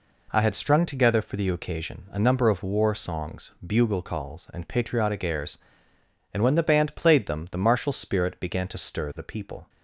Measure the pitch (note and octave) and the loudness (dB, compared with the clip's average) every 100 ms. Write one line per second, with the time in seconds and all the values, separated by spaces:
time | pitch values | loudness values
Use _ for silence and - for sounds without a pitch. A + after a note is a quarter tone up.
0 | _ _ - A2 G#2+ - - D3 E3+ C3+ | _ _ -2 2 2 0 2 2 2 4
1 | B2 A2 - G2+ F#2+ F2 - E2 - - | 4 4 0 -2 0 0 -4 -4 -6 -10
2 | - G2+ A2+ C3 A#2+ G2 F#2+ G2+ G#2+ G#2 | -8 2 2 4 2 2 0 2 2 0
3 | - D#2+ D#2 D#2+ - _ F2 A2 A#2 F#2+ | -4 -4 -4 -8 -14 _ -2 2 2 0
4 | - E2 C#2 D#2 - E2+ D#2 B2 A#2 A#2+ | -2 -6 -4 -12 -10 -10 -4 -4 -2 -2
5 | G#2+ G2+ E2+ D#2 D2 - _ _ _ _ | -2 -2 -2 -2 -4 -10 _ _ _ _
6 | _ _ _ G2+ A#2+ D3+ D#3+ D3+ D3+ - | _ _ _ 0 2 2 2 2 2 2
7 | E3 D3+ G#2 D#2 E2 F2+ G#2 B2 - - | 4 4 2 -6 -4 0 2 2 0 -2
8 | - F#2+ F2+ - F2+ F#2+ F#2 - - - | 0 0 0 -2 -4 -4 -4 -2 -2 -2
9 | D2+ D2 - A2 G2+ G#2 - _ | -4 -6 -8 -10 -8 -12 -14 _